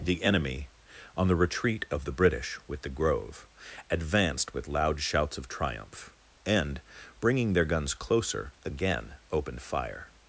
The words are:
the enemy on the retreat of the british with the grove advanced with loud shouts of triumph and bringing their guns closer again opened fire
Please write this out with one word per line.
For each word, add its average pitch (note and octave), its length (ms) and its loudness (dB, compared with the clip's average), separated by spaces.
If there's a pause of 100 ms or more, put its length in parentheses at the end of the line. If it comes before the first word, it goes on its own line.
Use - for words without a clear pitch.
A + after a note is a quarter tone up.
the F2+ 200 0
enemy C#2+ 460 2 (460)
on F#2 120 4
the F#2 80 6
retreat F2+ 560 2
of C#2 140 -2
the C#2+ 60 -4
british C2 560 2
with C#2+ 140 -8
the C#2+ 80 -8
grove C2+ 580 -2 (440)
advanced E2 600 0
with C2+ 160 -6
loud D2 320 2
shouts D2 380 0
of C2+ 100 -10
triumph - 680 -6 (280)
and D2+ 380 0 (380)
bringing A#2 340 4
their F2 120 6
guns D2+ 280 0
closer - 600 -2 (120)
again C#2+ 480 -2 (160)
opened C2 320 -2
fire A#1 520 -6 (160)